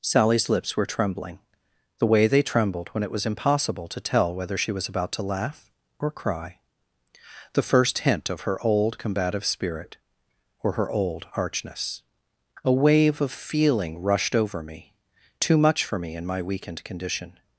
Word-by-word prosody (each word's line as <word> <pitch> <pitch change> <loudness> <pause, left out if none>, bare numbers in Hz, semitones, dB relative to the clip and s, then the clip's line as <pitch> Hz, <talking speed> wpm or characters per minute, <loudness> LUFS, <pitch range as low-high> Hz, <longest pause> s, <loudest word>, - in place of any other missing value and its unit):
Sally's 115 +1 +4
lips - - 0
were - - 0
trembling, 95 -4 -3 0.6
the 115 - +3
way 110 -1 +6
they 140 +5 +5
trembled 95 -10 0
when 110 -1 -3
it 105 - -5
was 105 0 -3
impossible 115 -4 0
to - - -8
tell 85 0 +1
whether 95 +2 -5
she 110 - 0
was 95 -3 -3
about 90 -1 -3
to - - -3
laugh 100 +9 -5 0.3
or 150 - -1
cry. 90 - -6 0.9
The - - +3
first 125 -1 +4
hint - - +1
of - - -5
her 95 - -3
old 110 0 +2
combative 100 -1 -2
spirit 85 -6 -3 0.6
or - - +1
her - - -2
old 90 -6 -2
archness! - - -4 0.6
A 130 - +4
wave 150 +2 +5
of 145 -3 +1
feeling 120 - 0
rushed 100 +3 +1
over 105 -7 +1
me, 80 0 -15 0.4
too 160 - +4
much 155 +1 +5
for 100 - -4
me 85 -2 -7
in 85 +1 -7
my 95 0 -3
weakened 90 -3 -6
condition. 90 0 -6
100 Hz, 165 wpm, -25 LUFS, 90-120 Hz, 0.9 s, way